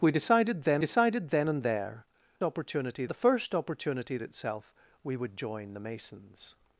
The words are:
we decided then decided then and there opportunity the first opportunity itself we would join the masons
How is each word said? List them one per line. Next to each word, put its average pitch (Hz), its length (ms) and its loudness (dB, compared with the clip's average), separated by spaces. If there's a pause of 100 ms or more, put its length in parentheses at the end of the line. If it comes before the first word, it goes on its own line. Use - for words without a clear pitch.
we 160 100 6
decided 208 520 4
then 147 180 4
decided 214 520 2
then 151 180 4
and 147 160 0
there 110 420 -2 (380)
opportunity 143 640 -4
the 131 80 -6
first 240 400 2
opportunity 139 680 -2
itself 107 500 -8 (320)
we 131 120 -4
would 117 200 -6
join 107 380 -8
the 101 60 -8
masons 101 760 -10 (260)